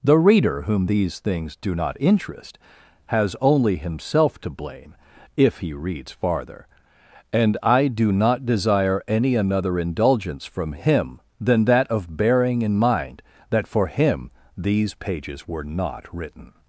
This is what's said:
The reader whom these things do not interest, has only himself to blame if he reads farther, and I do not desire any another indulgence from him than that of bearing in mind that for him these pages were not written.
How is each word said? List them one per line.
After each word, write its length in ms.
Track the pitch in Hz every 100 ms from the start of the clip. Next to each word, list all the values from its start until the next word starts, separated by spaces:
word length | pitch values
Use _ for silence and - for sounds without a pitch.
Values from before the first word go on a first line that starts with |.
The 140 | 139 160
reader 460 | 175 220 110 71
whom 240 | 80 104 92
these 320 | 104 92 -
things 360 | 107 87 78
do 200 | - 101
not 200 | 85 78 -
interest, 580 | 156 202 - - - - _ - _ _ -
has 280 | 110 101 -
only 340 | 131 147 113
himself 640 | 87 85 78 - 151 156 -
to 80 | 90
blame 460 | 69 76 131 73 - _ - - -
if 220 | 131 -
he 140 | 85
reads 380 | 73 85 76 64
farther, 560 | - 90 80 64 - - _ _ _ _ - _
and 240 | 127 113 107
I 260 | 110 127 143
do 240 | 113 110
not 340 | 98 113 127
desire 580 | 127 110 107 101 95 95 -
any 280 | 110 131
another 440 | 123 98 98 92 90
indulgence 680 | 85 82 117 127 87 69
from 280 | - - 80
him 480 | 73 - 143 67 64 _ _
than 260 | 110 113
that 240 | 110 123 -
of 260 | 113 85 78
bearing 460 | 107 127 123 120
in 160 | 110 101
mind 440 | 120 101 67 62 _ _ _
that 180 | 110 92
for 200 | 110 92
him 420 | - 156 78 62 _ _ -
these 380 | 92 104 107
pages 540 | - - 85 - 71 -
were 160 | 82
not 420 | 73 82 87 60 -
written. 400 | 85 78 - 62 _